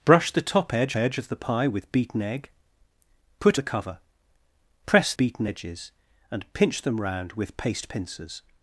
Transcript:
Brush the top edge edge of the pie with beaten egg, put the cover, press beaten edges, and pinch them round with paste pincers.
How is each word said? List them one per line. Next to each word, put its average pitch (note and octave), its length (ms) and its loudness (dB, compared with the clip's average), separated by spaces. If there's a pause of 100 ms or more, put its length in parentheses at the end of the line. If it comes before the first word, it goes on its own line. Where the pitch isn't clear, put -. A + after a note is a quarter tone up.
Brush E3 280 6
the E3+ 100 0
top - 320 0
edge B2+ 220 0
edge A#2+ 220 0
of B2 100 -8
the - 80 -6
pie B2+ 320 -2
with G2+ 240 -4
beaten A#2 300 0
egg, A2+ 280 -8 (880)
put G3+ 200 6
the - 60 0
cover, G2 380 -6 (880)
press - 300 4
beaten A#2 300 -2
edges, F#2 460 -8 (400)
and - 220 -10
pinch - 280 0
them A#2 180 -2
round F#2 340 -4
with G#2 240 -6
paste - 320 -4
pincers. - 540 -10 (200)